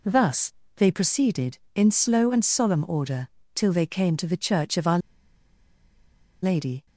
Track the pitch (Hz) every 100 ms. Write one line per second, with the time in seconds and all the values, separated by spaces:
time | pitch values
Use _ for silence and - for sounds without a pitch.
0 | 208 254 190 - - - - - 196 180
1 | 185 - 269 165 127 - - - 214 -
2 | - 226 240 247 - - 226 165 160 160
3 | 135 131 131 - - - 208 175 165 -
4 | 185 160 165 175 - 185 147 - 170 175
5 | - _ _ _ _ _ _ _ _ _
6 | _ _ _ _ 185 170 135 131 _